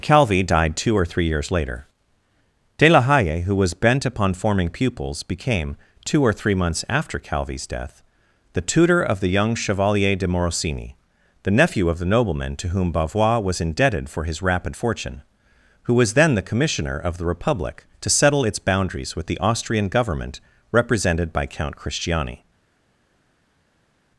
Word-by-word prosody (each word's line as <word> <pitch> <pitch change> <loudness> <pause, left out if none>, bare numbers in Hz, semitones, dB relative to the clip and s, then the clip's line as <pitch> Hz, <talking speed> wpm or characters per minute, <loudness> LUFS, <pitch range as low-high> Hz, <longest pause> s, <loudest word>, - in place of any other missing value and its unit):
Calvi 145 - +5
died 80 -4 +1
two 115 +3 +1
or 90 - +2
three 85 +1 -2
years 80 -3 -3
later. - - -4 0.9
De 150 - +8
la 155 -3 +8
Haye, 120 - +2
who 100 +3 -1
was 95 -3 +1
bent 120 +8 +2
upon 100 -7 -1
forming 95 -2 -1
pupils, 85 - -4
became, 70 -2 -4 0.3
two 150 - +1
or 115 -4 +4
three 100 +1 -1
months 85 -3 -1
after - - -2
Calvi's 70 -1 -6
death, - - -10 0.5
the 90 - -2
tutor 170 - +4
of 110 - -1
the 95 -3 -1
young 100 +4 +1
Chevalier 100 -3 +1
de 95 0 -3
Morosini, 85 -8 -3 0.5
the 95 - -1
nephew 110 - +4
of 85 0 -3
the 90 - -5
nobleman 85 - 0
to 90 - -7
whom 90 -1 -1
Bavois 105 +9 +1
was 95 -3 -3
indebted 80 -4 0
for 80 +1 -7
his 80 0 -6
rapid 90 -2 -2
fortune, - - -5 0.6
who 120 - 0
was 120 -4 +4
then 150 0 +6
the 95 - -1
Commissioner 105 - -2
of 85 -1 -5
the 85 - -8
Republic 85 -1 -3 0.2
to - - -7
settle 145 -1 +5
its 105 - -2
boundaries 95 -9 -2
with - - -7
the - - -4
Austrian 110 -1 0
Government 85 - -2 0.3
represented 90 -8 +1
by 70 -2 -2
Count - - -7
Christiani. 80 -8 -5
95 Hz, 165 wpm, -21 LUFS, 85-115 Hz, 0.9 s, De